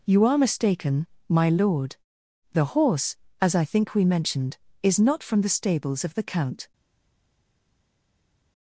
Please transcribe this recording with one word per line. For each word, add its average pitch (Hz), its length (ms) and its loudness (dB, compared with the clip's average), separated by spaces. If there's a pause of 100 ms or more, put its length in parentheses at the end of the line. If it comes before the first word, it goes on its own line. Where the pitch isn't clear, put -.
"You 196 200 4
are 262 120 2
mistaken, 175 680 0 (240)
my 165 200 4
lord; 165 480 0 (560)
the 156 120 2
horse, 247 520 0 (220)
as 185 140 2
I 170 120 2
think 214 280 -2
we 208 100 2
mentioned, 156 540 -2 (240)
is 190 180 2
not 269 220 2
from 208 200 0
the 202 80 -2
stables 147 540 -2
of 160 120 -6
the 220 80 -4
Count. 147 440 -4 (2000)